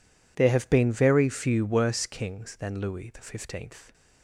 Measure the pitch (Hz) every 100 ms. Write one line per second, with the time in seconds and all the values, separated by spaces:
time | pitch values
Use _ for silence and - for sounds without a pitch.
0 | _ _ _ - 127 127 - 131 120 110
1 | 135 143 135 - 131 113 104 113 117 113
2 | - - 101 98 110 - 101 98 101 92
3 | 113 - - 113 - 90 - - - _
4 | _ _